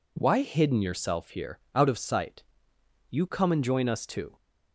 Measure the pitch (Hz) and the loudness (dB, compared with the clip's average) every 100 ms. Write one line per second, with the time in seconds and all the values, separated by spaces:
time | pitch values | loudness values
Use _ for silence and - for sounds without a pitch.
0 | _ - 123 220 277 151 151 120 95 90 | _ -2 2 2 0 2 4 4 0 -2
1 | - 85 - 95 67 - _ 127 139 117 | -4 -4 -4 -10 -10 -12 _ 2 2 2
2 | - 107 85 - _ _ _ _ _ _ | -4 -4 -4 -12 _ _ _ _ _ _
3 | _ 131 180 - 185 160 123 131 123 113 | _ -4 -4 0 2 2 2 0 0 -2
4 | - - 80 - _ _ _ | -4 -8 -8 -14 _ _ _